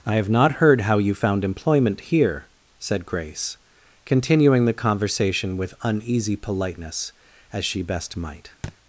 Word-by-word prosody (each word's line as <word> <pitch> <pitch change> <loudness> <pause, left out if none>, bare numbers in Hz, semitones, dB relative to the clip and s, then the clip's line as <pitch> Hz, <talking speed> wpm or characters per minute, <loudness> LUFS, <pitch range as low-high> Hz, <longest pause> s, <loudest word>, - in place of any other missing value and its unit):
"I 110 - -1
have 110 -2 0
not 130 +7 +5
heard 145 -6 +5
how 105 +1 +2
you 100 0 +1
found 100 0 -1
employment 105 +2 +1
here," 165 -3 0 0.3
said 100 -5 -4
Grace, 80 -4 -6 0.5
continuing 135 -1 +4
the 115 - +2
conversation 100 -4 -1
with 95 -1 -6
uneasy 110 -1 -2
politeness, 95 -5 -6 0.4
as - - -3
she - - -2
best - - -6
might. 80 -3 -11
105 Hz, 140 wpm, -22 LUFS, 95-120 Hz, 0.5 s, not